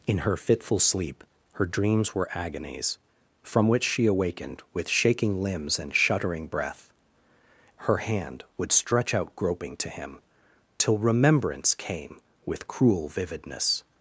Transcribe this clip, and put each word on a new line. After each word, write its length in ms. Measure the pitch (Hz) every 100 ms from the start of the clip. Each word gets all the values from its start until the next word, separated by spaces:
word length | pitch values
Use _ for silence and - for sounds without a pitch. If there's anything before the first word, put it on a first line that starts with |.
| -
In 120 | 95
her 160 | 92
fitful 440 | 90 - 113 - 98
sleep 480 | - 98 80 - - _ _
her 120 | - 92
dreams 500 | 95 104 110 107 98
were 140 | 90
agonies 640 | 87 85 73 71 65 - - _ _ _ _
from 260 | - 117 110
which 160 | 123
she 220 | - - 113
awakened 560 | 95 90 - 67 - -
with 160 | 90 82
shaking 540 | - 117 120 110 95
limbs 360 | 98 90 73 -
and 140 | 73
shuddering 540 | - - 98 95 82 78
breath, 460 | 78 71 - - _ _ _ _ _ _ _ _ _
her 220 | - 98
hand 460 | - 107 73 - - -
would 140 | 87
stretch 420 | - - 120 123
out 200 | 104 85
groping 420 | - 92 87 73 69
to 100 | 82
him 320 | - 71 67 _ _ _ _ _ _
till 200 | - 107
remembrance 760 | 113 117 143 151 95 71 -
came 460 | - - 85 - - _ _ -
with 220 | - -
cruel 400 | - 127 92 73
vividness. 760 | 95 90 80 - 62 - - _ _